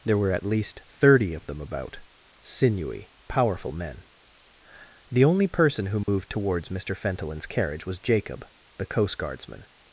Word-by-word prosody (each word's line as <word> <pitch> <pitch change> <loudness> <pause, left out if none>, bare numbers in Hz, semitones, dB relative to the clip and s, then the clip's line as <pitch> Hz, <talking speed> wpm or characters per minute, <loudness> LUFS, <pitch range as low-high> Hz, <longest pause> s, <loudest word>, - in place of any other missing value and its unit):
There 110 -2 +3
were 100 -2 +2
at 90 - -2
least 105 0 -1
thirty 135 - +6
of 80 - -13
them 75 +1 -9
about, 75 - -9 0.4
sinewy, 110 -8 0 0.2
powerful - - 0
men. 80 -4 -9 1.1
The 125 +2 +6
only 190 +6 +5
person 145 - +2
who 105 +2 -2
moved 100 -2 -2
towards 95 -6 -3
Mister 95 +1 -4
Fentolin's 90 -6 -5
carriage 75 +3 -3
was 95 -1 -6
Jacob, 110 0 -1 0.3
the - - -6
coast - - 0
guardsman. - - -8
100 Hz, 150 wpm, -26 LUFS, 90-110 Hz, 1.1 s, thirty